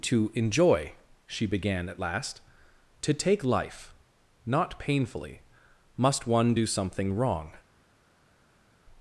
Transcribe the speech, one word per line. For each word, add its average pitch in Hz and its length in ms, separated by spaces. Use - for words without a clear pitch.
"To 110 320
'enjoy,'" 113 600
she - 180
began 95 420
at 92 140
last, 95 400
"to 151 100
take 180 320
life, 110 500
not 143 340
painfully, 135 640
must 135 280
one 117 280
do 113 160
something 98 480
wrong?" 95 400